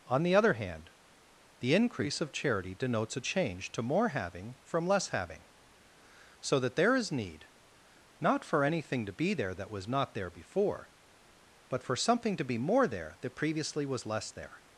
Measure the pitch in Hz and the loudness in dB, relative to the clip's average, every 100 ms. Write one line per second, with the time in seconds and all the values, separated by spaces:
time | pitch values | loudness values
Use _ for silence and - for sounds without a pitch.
0 | - 127 175 190 220 110 95 80 - - | 2 2 6 6 6 2 -2 -8 -12 -20
1 | - - - - - - 123 175 233 - | -20 -20 -20 -20 -20 -4 4 4 4 2
2 | 147 - 156 - 151 101 92 95 131 113 | -2 -2 -4 -2 0 0 -2 -4 0 0
3 | 113 - - 190 143 90 - - 117 170 | -2 -4 -2 0 0 -4 -6 -4 0 2
4 | 226 139 87 87 107 127 - 170 175 196 | 2 -2 -4 -8 -12 -14 -4 -2 2 0
5 | - 117 90 - - - - - - - | 0 -4 -4 -10 -18 -20 -20 -20 -20 -20
6 | - - - - - 143 123 - 196 262 | -20 -20 -20 -12 0 2 2 2 4 4
7 | 214 139 95 78 - - - - - - | 0 -4 -4 -10 -20 -20 -20 -20 -20 -20
8 | - - 185 277 - 156 143 165 - 131 | -20 -2 0 0 0 2 2 0 -2 -2
9 | 101 92 170 180 98 92 95 104 95 139 | -2 -2 0 0 -2 -4 -6 -6 -2 -2
10 | 127 113 90 87 - 190 196 98 - - | -2 -4 -8 -10 -6 0 0 -2 -10 -20
11 | - - - - - - - 127 - 123 | -20 -20 -20 -20 -20 -20 -6 -6 -2 0
12 | - 240 220 190 131 117 143 247 226 98 | 2 2 2 -2 -2 -2 2 2 2 0
13 | 78 - 127 - 156 156 147 156 143 127 | -8 -8 -10 -2 -2 -2 -4 -4 -2 -4
14 | 107 110 - - 73 - - | -2 -4 -4 -12 -14 -16 -20